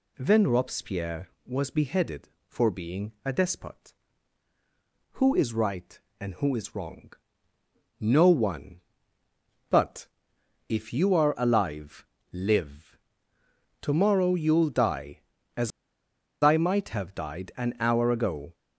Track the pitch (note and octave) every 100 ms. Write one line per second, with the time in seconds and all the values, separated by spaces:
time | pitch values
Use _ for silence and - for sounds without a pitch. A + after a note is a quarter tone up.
0 | _ - C3+ G#3+ F3 A#2+ B2+ - - F#2
1 | E2+ E2 F#2 _ - B2+ C#3 D#3 C#3 F#3+
2 | C3 D2 _ _ _ - A#2 F#2 E2+ F#2
3 | G#2+ _ C3+ C3+ F3+ - - - - _
4 | _ _ _ _ _ _ _ _ _ _
5 | _ - C4+ A3 B2+ A2+ G#2+ F#2+ - -
6 | _ _ G2 F2+ C#3+ B2 - G2+ E2 -
7 | - - _ _ _ _ _ _ _ _
8 | A2 C#3+ F3+ D#3 G#2 D2+ D2 F2 _ _
9 | _ _ _ _ _ _ _ E3+ - -
10 | - _ _ _ _ _ _ A2 - A#2+
11 | G3 F3+ D3+ - B2 A2+ F2 D2+ D2+ -
12 | _ _ _ F2+ G2 G#2 D2+ D2 - _
13 | _ _ _ _ _ _ _ _ - D3+
14 | G3+ G3 F3+ F3+ D#3 D#3+ D#3+ B2 A2 C#2
15 | C#2+ D2 _ _ _ - A#2 - _ _
16 | _ _ _ _ D3 D#3+ E3 G3+ G3 G#2+
17 | F#2 F#2 D#2 D#2+ G2 - A#2+ A#2+ A#2 A#2
18 | A#2+ A#2 A2 D2+ D2 _ _